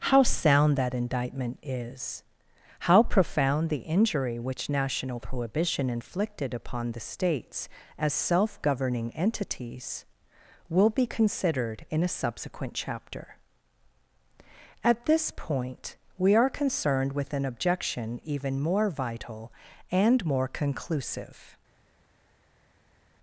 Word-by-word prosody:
How 270 0 +8
sound 150 - +5
that 130 -1 0
indictment 125 0 -3
is, 125 -2 -6 0.6
how 190 +6 +8
profound 160 - +2
the 150 -7 -3
injury 150 - +2
which 130 +4 -4
National 135 -3 -1
Prohibition 130 +3 -1
inflicted 145 - -4
upon 120 0 -5
the 120 - -9
States 155 +3 -3 0.3
as 150 -1 +1
self 200 +7 +2
governing 125 -5 0
entities, 160 - -3 0.7
will 190 +6 +6
be 250 +3 +2
considered 175 - 0
in 155 +1 0
a 180 - +1
subsequent 120 -3 -5
chapter. - - -7 1.5
At 235 0 +4
this 315 0 +3
point 130 -4 -5 0.2
we 195 +2 +5
are 240 +4 +6
concerned 140 - 0
with 140 0 -4
an 140 -1 0
objection 120 -4 -2
even 140 -3 -3
more 195 +8 +2
vital 115 - -6 0.4
and 215 +4 +4
more 130 -3 +1
conclusive. 145 +1 -5
140 Hz, 110 wpm, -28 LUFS, 125-185 Hz, 1.5 s, How